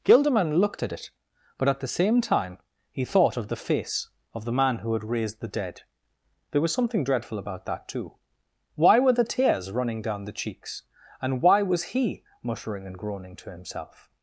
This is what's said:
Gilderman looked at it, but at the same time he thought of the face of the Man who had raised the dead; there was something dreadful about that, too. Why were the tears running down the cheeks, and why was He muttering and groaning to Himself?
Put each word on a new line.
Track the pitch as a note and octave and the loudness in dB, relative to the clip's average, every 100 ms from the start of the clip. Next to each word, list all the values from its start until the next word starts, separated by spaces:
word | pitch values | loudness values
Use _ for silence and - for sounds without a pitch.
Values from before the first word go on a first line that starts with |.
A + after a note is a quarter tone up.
Gilderman | - B3 D4 A#3+ E3 D3+ | 8 6 6 2 2 2
looked | G#3 - | 2 0
at | A2+ | -6
it, | - - _ _ _ _ - | -6 -12 _ _ _ _ -2
but | C3+ | 0
at | C3+ | 0
the | C3 | -4
same | - G3 A#3+ | 0 2 2
time | - D3 F#2 F#2 _ _ _ | 2 0 0 -10 _ _ _
he | - | -6
thought | C3 G3 C#3 A#2+ | 2 4 4 2
of | G#2+ | -4
the | - | -6
face | - C#3+ F2+ - - _ _ | -2 -2 -2 -8 -8 _ _
of | A2+ | -8
the | A2+ | -4
Man | B2+ C3+ A2+ | 0 0 0
who | A2 | -2
had | A2+ | -2
raised | A2 A#2 A2 - | -2 -2 -2 -6
the | A2+ | -8
dead; | A2 F#2 - _ _ _ _ _ _ _ | -6 -6 -10 _ _ _ _ _ _ _
there | D3 | -2
was | D#3+ | 0
something | - A#3+ F#3+ | 0 0 0
dreadful | C#3 B2+ - G#2+ | 0 -2 -2 -6
about | G2+ F#2 | -6 -8
that, | - F2 - | -6 -8 -6
too. | B2+ F2+ _ _ _ _ _ _ | -8 -8 _ _ _ _ _ _
Why | - E3+ A#3 | 2 6 6
were | C4+ | 4
the | B3 | 2
tears | A#3 - C4 G#2 F#2 | 0 2 2 0 -2
running | A2 B2 A2+ | -2 -2 -2
down | A2 G#2 | -4 -4
the | G2+ | -6
cheeks, | G#2 A2 - - - _ _ - - | -6 -8 -8 -14 -14 _ _ -20 -6
and | C3 B2+ | -4 2
why | E3 G3+ | 4 4
was | G3+ F3 - | 2 0 0
He | B3+ A#3 - _ _ | 0 0 -2 _ _
muttering | A#2+ A2+ - G2+ F#2+ | -6 -6 -6 -6 -8
and | F#2 | -6
groaning | G#2 G2+ F#2 F2 | -6 -6 -10 -12
to | - | -12
Himself? | F2 F2+ F#2 D#2 - _ _ | -12 -10 -10 -10 -16 _ _